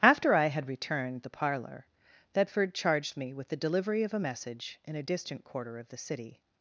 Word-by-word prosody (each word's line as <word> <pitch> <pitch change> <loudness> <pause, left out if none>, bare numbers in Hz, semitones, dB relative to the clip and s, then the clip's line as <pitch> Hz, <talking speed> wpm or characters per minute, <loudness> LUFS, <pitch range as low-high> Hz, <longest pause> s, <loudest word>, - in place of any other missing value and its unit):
"After 285 +4 +10
I 155 - +7
had 150 -2 -2
returned 130 -2 -3
the - - -10
parlour, 140 -4 -2 0.5
Thetford 195 -1 +3
charged 155 -6 +2
me 130 -2 -5
with 135 0 -9
the 155 - -2
delivery 190 +8 +2
of 215 - -3
a 215 - 0
message 120 - -5
in 155 - -8
a 150 - -4
distant 175 -4 -4
quarter 120 -3 -7
of 120 - -13
the 125 - -13
city. 115 -1 -7
150 Hz, 200 wpm, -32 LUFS, 130-185 Hz, 0.5 s, After